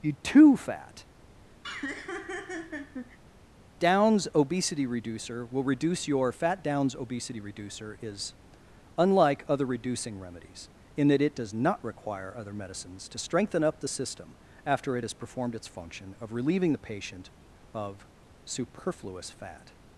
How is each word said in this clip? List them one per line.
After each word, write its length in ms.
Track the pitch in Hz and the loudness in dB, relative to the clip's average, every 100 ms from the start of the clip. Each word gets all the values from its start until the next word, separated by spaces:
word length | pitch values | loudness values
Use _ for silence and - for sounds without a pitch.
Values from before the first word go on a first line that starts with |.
YOU 100 | 151 | -4
TOO 440 | 143 - 277 311 247 | -4 6 12 12 10
FAT? 480 | - 85 67 - - - - - - - - - 277 - - 381 - 381 381 339 330 302 277 262 240 - - - - - - - | 0 -10 -12 -20 -20 -20 -20 -20 -20 -16 -12 -10 -8 -10 -10 -10 -8 -10 -8 -10 -10 -12 -10 -14 -14 -18 -20 -20 -20 -20 -20 0
DOWNS' 480 | 170 190 220 214 156 160 | 4 6 6 4 4 2
Obesity 500 | 139 185 - 151 131 | 4 2 0 -2 -2
Reducer 580 | 120 113 110 - 120 117 | -2 -4 -8 -8 -10 -4
Will 180 | 131 | -2
Reduce 420 | 135 131 165 180 - | 0 2 0 0 0
your 260 | 135 127 | 2 2
Fat 300 | - 170 190 | 2 -2 0
Downs' 320 | 151 143 139 | -2 0 0
Obesity 460 | - 120 123 - 117 | -2 -8 -8 -8 -10
Reducer 580 | 101 101 101 - 107 104 | -10 -12 -12 -12 -14 -10
is 340 | 113 101 - - - - - - - - | -12 -10 -12 -12 -20 -20 -20 -20 -8 2
unlike 480 | 180 190 151 143 - | 6 8 6 4 0
other 180 | 139 131 | 0 0
reducing 540 | 123 120 120 120 101 | -2 -2 -4 -6 -10
remedies 500 | 92 87 - - - - - - | -12 -16 -18 -20 -20 -20 -10 2
in 120 | 143 | 6
that 120 | 143 | 6
it 140 | 147 | 4
does 180 | - 110 | 0 -6
not 300 | 110 147 208 | 0 0 0
require 540 | 113 - 110 98 95 117 | -6 -8 -8 -8 -10 -12
other 160 | 101 | -10
medicines 540 | 104 95 95 92 90 - | -10 -10 -12 -14 -16 -14
to 100 | 117 | -12
strengthen 460 | - 170 208 170 | -2 0 2 2
up 160 | 151 - | 0 0
the 80 | 143 | -8
system 500 | - 131 - 90 - - - 147 | -6 -8 -10 -16 -20 -20 -12 -2
after 280 | 139 - 123 | -2 0 -4
it 80 | |
has 100 | 113 | -6
performed 400 | - 117 - 123 | -10 -10 -6 -6
its 140 | 113 - | -6 -12
function 480 | - 82 - 95 95 | -14 -14 -14 -16 -14
of 120 | 110 | -8
relieving 420 | 117 135 190 180 | -2 0 2 2
the 60 | 131 | 0
patient 520 | - 101 - 92 92 - - - - | -4 -10 -12 -14 -18 -20 -20 -20 -14
of 340 | 113 101 98 - - - - | -10 -10 -10 -20 -20 -20 -20
superfluous 840 | - - 120 - - - 101 92 - | -12 -8 -8 -6 -8 -8 -12 -12 -14
fat. 440 | - 95 76 - - - | -16 -16 -16 -20 -20 -20